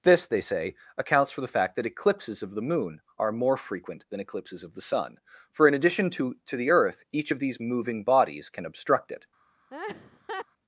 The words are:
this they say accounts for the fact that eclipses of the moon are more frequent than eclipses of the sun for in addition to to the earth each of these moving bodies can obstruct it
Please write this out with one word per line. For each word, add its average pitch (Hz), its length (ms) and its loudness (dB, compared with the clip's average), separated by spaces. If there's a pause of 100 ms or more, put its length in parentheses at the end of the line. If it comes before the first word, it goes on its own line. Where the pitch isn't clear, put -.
this 180 220 8
they 104 160 0
say 90 320 -2 (240)
accounts 139 340 2
for - 100 -8
the 127 60 -6
fact 95 280 0
that 117 100 -2
eclipses 120 560 -2
of 101 140 -10
the 107 60 -4
moon 117 400 -4 (160)
are 110 140 0
more 127 260 0
frequent 87 500 -10
than 101 120 -8
eclipses 92 440 -10
of 82 100 -18
the - 60 -14
sun 71 400 -4 (300)
for 156 180 6
in 143 60 6
addition 175 380 2
to 127 240 -4 (100)
to - 100 -6
the 123 140 -2
earth 131 420 2
each 147 220 -2
of 131 80 -2
these 131 200 -4
moving 117 440 -4
bodies 101 440 2
can - 160 -12
obstruct - 460 -2
it - 160 -14 (1400)